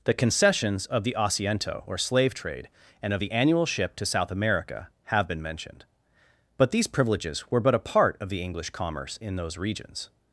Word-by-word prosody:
The - - +3
concessions 115 - +3
of 120 -4 -1
the 125 0 -2
Asiento, 105 0 0
or - - -7
slave 130 +1 +3
trade, 60 - -9 0.3
and 105 -1 -1
of 100 - -2
the 100 +2 -4
annual 155 +9 +4
ship - - -1
to - - -6
South - - 0
America 105 +3 -1 0.2
have - - +1
been 85 -3 -5
mentioned; 80 +1 -10 0.7
but 130 - +5
these 225 -1 +3
privileges 105 - -1
were 120 - +4
but 130 -1 +5
a - - 0
part 215 - +3
of 105 - -7
the 95 -2 -5
English 90 -2 -7
commerce 75 -6 -7
in 100 -4 -7
those 85 -2 -6
regions. 105 +5 -6
105 Hz, 190 wpm, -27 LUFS, 90-125 Hz, 0.7 s, but